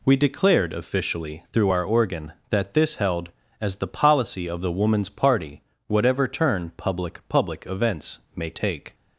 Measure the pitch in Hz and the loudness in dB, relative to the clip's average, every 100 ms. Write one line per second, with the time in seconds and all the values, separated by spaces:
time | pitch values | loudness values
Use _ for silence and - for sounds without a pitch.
0 | - 135 139 - 196 151 85 85 82 95 | 4 4 2 2 2 2 0 -6 -4 -4
1 | - 85 78 76 _ 113 101 90 90 113 | -2 -6 -6 -10 _ 2 4 2 2 0
2 | 107 85 78 - _ 104 98 151 156 - | 0 -4 -8 -14 _ -2 0 0 0 0
3 | 98 87 85 _ _ _ 107 92 92 - | -2 -2 -6 _ _ _ -4 -4 -6 2
4 | 151 147 113 95 87 85 90 90 107 104 | 4 4 0 -4 -6 -2 -2 2 2 2
5 | 98 - 139 117 76 73 _ _ _ 107 | -2 0 2 2 -2 -14 _ _ _ 2
6 | 120 131 131 - 156 98 85 - 101 90 | 2 0 -2 0 0 0 -4 -4 -4 -2
7 | 87 - _ 143 92 80 95 95 117 85 | -6 -8 _ -2 -2 -6 -6 -2 0 -2
8 | - - _ - 82 - 104 78 - _ | -8 -12 _ -8 -8 -4 -4 -4 -12 _
9 | _ | _